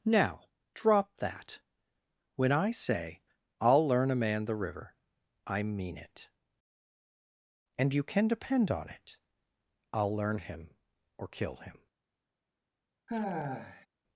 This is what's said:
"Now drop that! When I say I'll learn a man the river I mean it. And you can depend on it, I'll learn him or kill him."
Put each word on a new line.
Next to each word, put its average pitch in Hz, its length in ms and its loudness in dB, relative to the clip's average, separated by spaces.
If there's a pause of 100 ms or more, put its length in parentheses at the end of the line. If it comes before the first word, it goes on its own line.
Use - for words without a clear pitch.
"Now 170 400 2 (300)
drop 208 440 2
that! - 420 -6 (760)
When 127 160 2
I 175 200 2
say 87 500 -4 (380)
I'll 139 280 6
learn 131 220 4
a 131 60 2
man 107 300 0
the 113 100 -2
river 82 400 -6 (500)
I 101 180 -2
mean 98 340 -4
it. - 320 -18 (1500)
And 135 160 2
you 143 100 0
can 208 240 2
depend 233 420 0
on 82 200 -4
it, - 280 -20 (760)
I'll 104 240 0
learn 104 240 -2
him 80 360 -14 (420)
or 98 100 -10
kill 76 300 -6
him." - 240 -18 (2250)